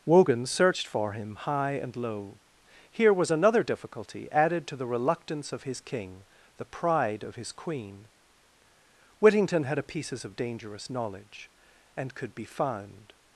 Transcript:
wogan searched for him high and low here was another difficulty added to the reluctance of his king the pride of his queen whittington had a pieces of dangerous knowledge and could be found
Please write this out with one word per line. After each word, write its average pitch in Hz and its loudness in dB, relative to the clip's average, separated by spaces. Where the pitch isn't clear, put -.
wogan 147 8
searched 180 2
for 107 -4
him 107 -8
high 139 -2
and 127 -6
low 107 -8
here 220 6
was 175 2
another 190 6
difficulty 110 -6
added 165 2
to 151 -10
the 127 -6
reluctance 143 -2
of 127 -10
his 127 -8
king 95 -10
the - -10
pride 131 0
of 107 -12
his 113 -12
queen 107 -10
whittington 202 6
had 139 -2
a 139 -2
pieces - -8
of 98 -12
dangerous 113 -8
knowledge 104 -8
and 131 -8
could 113 -10
be 110 -10
found 104 -6